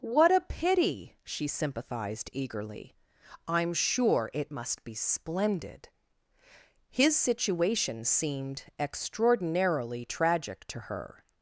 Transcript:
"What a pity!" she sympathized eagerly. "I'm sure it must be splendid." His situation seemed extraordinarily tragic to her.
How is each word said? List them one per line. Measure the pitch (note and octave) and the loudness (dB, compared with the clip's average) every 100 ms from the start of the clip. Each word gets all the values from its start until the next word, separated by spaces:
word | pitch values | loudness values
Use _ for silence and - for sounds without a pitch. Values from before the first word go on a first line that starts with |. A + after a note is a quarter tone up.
"What | A3+ B3+ E4+ | 2 6 8
a | F#4 | 6
pity!" | F4+ - F4 F#4 A#3+ A2 - _ | 2 -2 2 4 4 0 -10 _
she | - - | -12 -4
sympathized | D3 - D3+ C#3 - A#2+ G#2 G#2+ - | -4 -2 -2 -2 -6 -4 -4 -6 -6
eagerly. | C3+ C3 G#2+ G#2+ G#2+ - _ _ _ - - - | -6 -4 -4 -6 -10 -14 _ _ _ -20 -14 -2
"I'm | E3+ E3+ | 0 0
sure | E3+ - - A#3+ C#3 A2+ | 0 -2 2 4 4 0
it | D3 C#3+ | -4 -4
must | C#3 A#2+ - | -6 -6 -8
be | - | -8
splendid." | G#2+ - - - F3 G#3+ F#3+ - - - _ _ _ _ _ _ - _ _ _ | -8 -6 -6 -4 -2 0 0 -6 -14 -20 _ _ _ _ _ _ -20 _ _ _
His | - D4 | 2 4
situation | D4+ - A3+ - F3 F3 A3+ - A2+ | 4 0 0 0 2 2 2 -2 -4
seemed | A#2 - D#3 C#3 C3+ C#3 - - | -2 0 -2 -4 -6 -8 -12 -6
extraordinarily | D3 - - - A#3 A#3+ E3+ E3+ F#3 D3+ A#2+ A#2+ | -6 -4 -10 0 2 4 2 2 2 2 -2 -6
tragic | A#2+ - E3 E3+ C#3 F#2+ | -8 0 2 2 -2 -12
to | - A#2+ | -10 -12
her. | G2+ F#2+ G#1 - _ _ | -6 -6 -6 -14 _ _